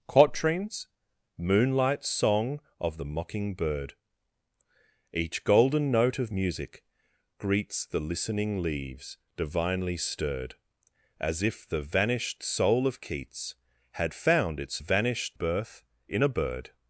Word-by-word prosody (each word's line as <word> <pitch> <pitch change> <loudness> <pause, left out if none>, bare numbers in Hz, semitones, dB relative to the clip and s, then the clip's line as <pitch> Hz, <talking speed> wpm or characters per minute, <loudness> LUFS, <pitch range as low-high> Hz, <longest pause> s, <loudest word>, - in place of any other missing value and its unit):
QUATRAINS. 160 +8 +4 0.5
MOONLIGHT 130 +10 +3
SONG 110 +8 +2 0.2
OF 80 -2 -2
THE 70 - -6
MOCKING 90 +7 -4
BIRD. 75 -6 -3 1.2
Each 85 -1 -2
golden 135 +7 +5
note 120 +1 +3
of 115 -4 -2
music 95 -5 -3 0.5
greets 100 +1 -1
The - - -2
listening 100 +5 -2
leaves, 70 -5 -5 0.2
divinely 90 +3 -1
stirred, 65 -5 -3 0.6
As 80 +4 -2
if 110 0 -1
the - - -2
vanished 105 +11 0
soul 130 +3 +3
of 130 - -3
Keats 70 -3 -7 0.4
Had - - -2
found 80 -4 +3
its 70 - -5
vanished 105 +10 0
birth 85 - -3 0.2
in - - -1
a 145 - +6
bird. 65 - -3
100 Hz, 115 wpm, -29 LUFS, 80-125 Hz, 1.2 s, a